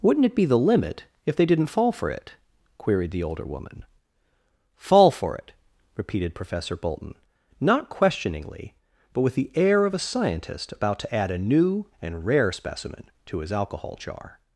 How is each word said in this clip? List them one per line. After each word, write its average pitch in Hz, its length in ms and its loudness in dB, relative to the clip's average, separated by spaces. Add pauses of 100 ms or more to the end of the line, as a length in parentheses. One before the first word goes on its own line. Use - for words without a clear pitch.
"Wouldn't 277 240 4
it 226 100 0
be 190 100 4
the 127 120 4
limit 123 480 2 (200)
if 147 100 0
they 175 100 4
didn't 160 220 4
fall 233 240 2
for - 180 -4
it?" - 240 -10 (440)
queried 92 340 0
the 90 120 -2
older 80 220 -6
woman. 69 400 -12 (880)
"Fall 190 360 6
for - 240 -6
it," - 180 -16 (420)
repeated 87 380 -4
Professor 87 420 -6
Bolton, - 400 -6 (440)
not 233 300 2
questioningly, - 880 -2 (380)
but 123 80 0
with 131 140 2
the 131 200 -2
air 202 300 4
of 196 100 -2
a 185 60 -6
scientist - 760 -4
about 104 260 -2
to - 140 -8
add 101 180 -2
a 90 60 -4
new 170 500 2 (140)
and 82 240 -8
rare 117 260 2
specimen - 640 -10 (140)
to - 140 -8
his 80 120 -6
alcohol - 480 -6
jar. - 420 -14 (140)